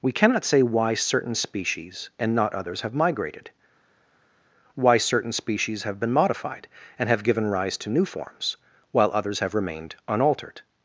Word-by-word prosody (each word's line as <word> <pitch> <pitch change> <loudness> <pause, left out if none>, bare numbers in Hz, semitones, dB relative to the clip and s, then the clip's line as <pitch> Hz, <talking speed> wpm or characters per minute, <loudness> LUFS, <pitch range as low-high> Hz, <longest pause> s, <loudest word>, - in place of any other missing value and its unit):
We 130 - +1
cannot 215 - +4
say 140 -3 +5
why 115 -2 +2
certain 120 +1 0
species 95 -3 -4
and 115 -1 0
not 110 -2 +1
others 95 -2 -6
have 110 +3 -6
migrated; 160 +2 -1 1.2
why 125 -2 +6
certain 115 +1 +1
species 110 -1 -2
have 100 -1 -6
been 115 +2 -1
modified - - 0 0.3
and 125 -1 -2
have 110 -3 +2
given 110 -3 +2
rise 95 -1 -1
to - - -9
new - - +3
forms, - - -5 0.3
while 105 0 +5
others 100 -1 -1
have 95 +1 -2
remained 80 -6 -4
unaltered. - - 0
110 Hz, 160 wpm, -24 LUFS, 100-120 Hz, 1.2 s, why